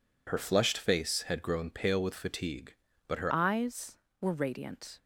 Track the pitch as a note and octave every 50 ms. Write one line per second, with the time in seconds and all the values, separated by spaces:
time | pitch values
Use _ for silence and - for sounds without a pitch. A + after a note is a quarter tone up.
0 | _ _ _ _ _ - - - - - F#2+ G2 A2 - - - - - F#2+ D#2+
1 | D#2+ - - - - - F2 D#2 - - E2+ E2 E2 E2 - - - G2 F#2+ F#2+
2 | F#2 F#2+ - - - F#2 - - F#2+ E2 D2 B1 B1 - - _ _ _ _ _
3 | _ - - - - D#3+ - E3 E3+ F#3+ G#3 A3+ A#3+ B3 - - - - - _
4 | _ _ _ _ - F#3+ F3 D3 C#3+ C3+ B2 C#3 C#3 C#3 - - - - - -
5 | _